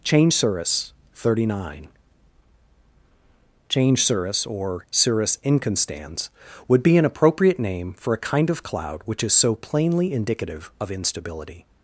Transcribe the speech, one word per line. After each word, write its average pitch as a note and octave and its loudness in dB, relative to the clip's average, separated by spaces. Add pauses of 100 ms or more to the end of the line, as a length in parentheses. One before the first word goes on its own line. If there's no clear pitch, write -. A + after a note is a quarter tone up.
CHANGE D#3+ 6
CIRRUS - -2 (200)
thirty A2 0
nine D2+ -10 (1800)
Change C3 2
cirrus, G2 -2
or F#2+ -6
cirrus A2 0
inconstans, G2 -2 (400)
would B2+ 6
be E3+ 6
an E3 6
appropriate E3 2
name F#2 -4
for A#2 -2
a - -6
kind D3+ 2
of D#3+ -4
cloud D#2 -6
which A2 -6
is A2 0
so A#2 2
plainly E3+ 0
indicative G2+ -6
of F#2+ -6
instability. E2 -8 (180)